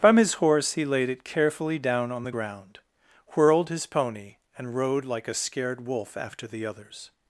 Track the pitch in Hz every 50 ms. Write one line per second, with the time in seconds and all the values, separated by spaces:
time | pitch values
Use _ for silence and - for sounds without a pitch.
0 | - 208 226 233 226 185 - - 170 156 151 151 135 - - 160 151 139 139 131
1 | 127 127 131 127 _ - - 165 151 151 147 - 160 156 160 156 131 127 123 123
2 | 120 120 123 120 120 127 117 117 110 104 101 101 95 - _ - _ _ _ _
3 | _ _ _ _ _ _ - 160 151 151 156 165 180 170 165 160 - - - 156
4 | 135 120 110 104 101 101 98 _ _ _ _ - 127 123 120 127 131 131 135 139
5 | 131 131 120 113 - - 110 - - - - 139 127 127 127 123 120 120 131 117
6 | 104 - - - 131 107 - - - 110 113 110 110 107 104 107 104 - - -
7 | - - _ _ _